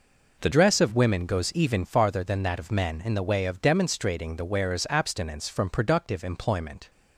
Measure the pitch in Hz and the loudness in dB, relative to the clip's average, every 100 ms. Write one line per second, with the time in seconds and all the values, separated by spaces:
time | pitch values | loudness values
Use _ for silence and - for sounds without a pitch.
0 | _ _ _ _ - 139 202 - 156 117 | _ _ _ _ 2 6 6 6 2 4
1 | 120 92 87 95 87 175 156 110 87 123 | 4 2 0 -2 0 0 0 0 0 2
2 | 104 95 90 98 95 87 82 101 87 80 | 2 0 -2 -2 -2 -4 -2 -2 -2 -4
3 | 107 104 92 101 92 90 143 175 180 - | -4 -2 0 0 0 0 2 2 0 0
4 | 104 85 80 80 87 98 92 90 - 151 | -2 -2 -6 -6 -2 0 0 -2 -2 -2
5 | - - 80 76 - - 98 - 113 151 | -2 -4 -6 -6 -6 -4 -2 -2 0 0
6 | - 95 90 87 - 95 78 - - _ | -2 -6 -6 -4 -2 -2 -4 -12 -20 _
7 | _ | _